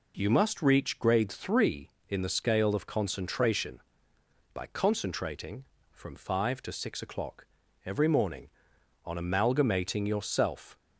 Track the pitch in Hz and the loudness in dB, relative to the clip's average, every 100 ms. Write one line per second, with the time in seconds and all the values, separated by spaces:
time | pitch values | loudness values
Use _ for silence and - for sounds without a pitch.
0 | _ - 101 131 214 - 143 135 131 - | _ -2 4 4 2 2 4 4 2 0
1 | 113 117 107 - - 233 180 71 71 _ | 4 4 2 -4 0 2 2 0 -12 _
2 | _ 95 92 - - 110 107 104 - 110 | _ -4 -2 -2 2 2 2 0 -2 -4
3 | 101 - 90 - 120 107 73 64 _ _ | -4 -4 -6 0 2 2 -4 -12 _ _
4 | _ _ _ _ _ - 65 - 196 220 | _ _ _ _ _ -12 -10 0 0 2
5 | 95 - 82 73 78 113 139 _ _ - | -4 -4 -6 -6 -8 -10 -14 _ _ -16
6 | 98 90 - 95 110 131 - - - - | -14 -12 -4 -2 0 -4 -8 -8 -8 -8
7 | - - 73 - _ _ _ _ 92 104 | -8 -6 -8 -10 _ _ _ _ -6 0
8 | 160 147 98 69 - _ _ _ _ _ | 4 4 2 -4 -14 _ _ _ _ _
9 | - 85 87 95 113 131 131 92 90 107 | -8 -4 0 2 2 2 2 2 0 -2
10 | 104 104 - - 101 71 - - _ | -2 -2 -2 0 0 -2 -16 -20 _